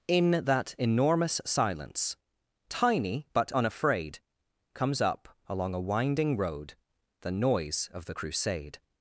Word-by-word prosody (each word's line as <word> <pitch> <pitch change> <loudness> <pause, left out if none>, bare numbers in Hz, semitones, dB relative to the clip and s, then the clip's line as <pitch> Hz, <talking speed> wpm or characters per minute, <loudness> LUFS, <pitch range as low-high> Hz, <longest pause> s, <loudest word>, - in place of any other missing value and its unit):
In 175 -1 +4
that 135 -2 +1
enormous 145 +8 +3
silence, - - 0 0.5
tiny 210 - +1
but 115 - +2
unafraid, 115 - 0 0.5
Comes 135 +1 -1
up - - 0 0.2
along 95 -1 -3
a 90 - -2
winding 135 +9 +1
road 75 -8 -4 0.5
the 90 - -5
noise 85 - +1
of - - -11
the - - -9
Crusade. 80 -1 -3
120 Hz, 120 wpm, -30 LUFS, 90-145 Hz, 0.5 s, In